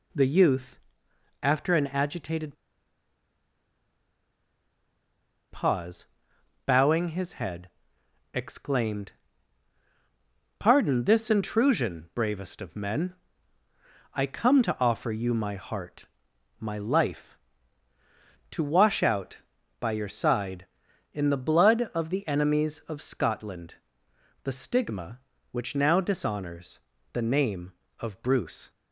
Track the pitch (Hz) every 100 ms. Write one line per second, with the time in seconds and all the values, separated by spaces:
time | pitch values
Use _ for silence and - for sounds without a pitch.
0 | _ 151 135 165 175 131 - - _ _
1 | _ _ _ _ 139 151 - 170 143 139
2 | 147 165 - 160 151 - _ _ _ _
3 | _ _ _ _ _ _ _ _ _ _
4 | _ _ _ _ _ _ _ _ _ _
5 | _ _ _ _ _ - 165 98 87 92
6 | - _ _ _ _ _ - 127 139 160
7 | 175 160 180 - 110 87 90 _ _ _
8 | _ _ _ 127 123 - - 135 110 104
9 | 101 _ _ _ _ _ _ _ _ _
10 | _ _ _ _ _ _ 214 277 180 127
11 | 127 220 - 208 - 220 277 180 113 85
12 | 82 - 107 98 92 - 90 107 101 117
13 | 180 - _ _ _ _ _ _ _ -
14 | _ - 139 - 240 285 226 - 123 110
15 | 120 110 120 117 104 98 - 104 87 -
16 | - _ _ _ _ _ 110 104 104 151
17 | 113 80 - _ _ _ _ _ _ _
18 | _ _ _ _ _ - 147 165 208 -
19 | - 104 - - _ _ _ _ 117 110
20 | 104 - 160 117 98 92 - _ _ _
21 | _ 151 143 139 131 160 202 226 233 170
22 | 160 196 180 143 147 151 151 151 - 147
23 | - - 127 110 107 87 85 - _ _
24 | _ _ _ _ - 131 - 247 214 101
25 | 85 120 _ _ _ 123 120 139 143 180
26 | 185 190 127 104 90 85 - - _ _
27 | _ 123 117 135 127 95 87 _ _ _
28 | 113 95 123 131 82 - - _ _